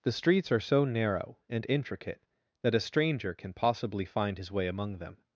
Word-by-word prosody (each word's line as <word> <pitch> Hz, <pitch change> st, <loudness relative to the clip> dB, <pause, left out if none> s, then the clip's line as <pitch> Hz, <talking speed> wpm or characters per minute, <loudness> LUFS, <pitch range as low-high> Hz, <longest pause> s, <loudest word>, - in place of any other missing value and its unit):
The 125 Hz, -, +2 dB
streets 170 Hz, +5 st, +3 dB
are 115 Hz, -, +5 dB
so 140 Hz, +6 st, +4 dB
narrow 110 Hz, -7 st, -1 dB
and 115 Hz, -2 st, -4 dB
intricate 140 Hz, 0 st, -2 dB, 0.4 s
that 120 Hz, -2 st, +4 dB
a -, -, +6 dB
stranger 135 Hz, -, +1 dB
can 95 Hz, +2 st, -12 dB
possibly 110 Hz, -3 st, 0 dB
find 100 Hz, +1 st, -2 dB
his 95 Hz, -1 st, -10 dB
way 95 Hz, -2 st, 0 dB
among 100 Hz, +2 st, -5 dB
them. 85 Hz, -2 st, -14 dB
110 Hz, 190 wpm, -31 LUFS, 95-125 Hz, 0.4 s, a